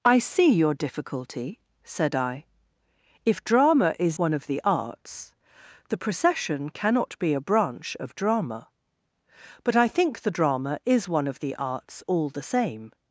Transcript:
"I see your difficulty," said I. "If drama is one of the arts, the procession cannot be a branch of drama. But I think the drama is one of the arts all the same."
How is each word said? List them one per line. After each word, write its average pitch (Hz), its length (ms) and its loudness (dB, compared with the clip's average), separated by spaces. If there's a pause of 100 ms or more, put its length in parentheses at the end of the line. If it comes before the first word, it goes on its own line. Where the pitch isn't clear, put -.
"I 247 140 6
see 339 340 4
your 160 220 4
difficulty," 131 840 -6 (240)
said 147 320 -2
I. 127 300 -4 (760)
"If - 200 0
drama 254 560 4
is 170 200 0
one 160 160 2
of 143 140 -4
the 139 160 -2
arts, - 680 -4 (560)
the 190 80 -2
procession 170 720 -2
cannot - 500 -2
be 165 120 0
a 139 80 0
branch 160 600 -2
of - 160 -10
drama. 185 540 -4 (920)
But 226 140 -2
I 240 120 6
think 320 340 0
the 208 100 -2
drama 139 520 -2
is 247 240 2
one 151 200 0
of 135 100 -6
the 139 180 -6
arts - 520 -8
all 160 220 0
the 135 120 -10
same." 120 500 -4 (180)